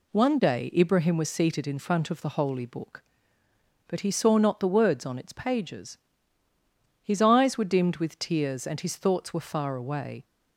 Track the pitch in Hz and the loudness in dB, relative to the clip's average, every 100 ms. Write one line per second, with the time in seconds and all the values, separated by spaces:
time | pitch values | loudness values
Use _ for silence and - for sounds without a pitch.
0 | _ 202 262 302 175 123 - - 175 185 | _ 2 2 4 2 0 -2 0 4 4
1 | 160 165 156 - 165 156 143 139 - 170 | 2 0 -2 0 0 0 -6 -8 -2 -2
2 | 151 170 151 - 139 131 120 - - - | -2 -6 -4 -2 -2 -2 -8 -10 -14 -18
3 | _ _ _ _ _ _ _ _ _ 170 | _ _ _ _ _ _ _ _ _ -4
4 | 202 - 226 220 214 - 190 202 220 139 | -4 2 4 6 4 2 0 4 4 2
5 | 139 127 - - 254 254 165 110 92 - | -4 -8 -10 -10 -4 -4 -6 -12 -16 -20
6 | _ _ _ _ _ _ _ _ _ _ | _ _ _ _ _ _ _ _ _ _
7 | - 196 220 240 269 - 196 185 180 156 | -4 2 6 6 4 0 0 2 2 0
8 | 160 - - 165 143 131 - 151 175 - | -6 -6 -4 -2 0 -4 -6 -6 -6 -2
9 | 196 185 - 170 - 156 143 131 123 147 | 0 0 -4 -8 -6 -4 -4 -6 -6 -6
10 | 127 117 - _ _ | -8 -12 -16 _ _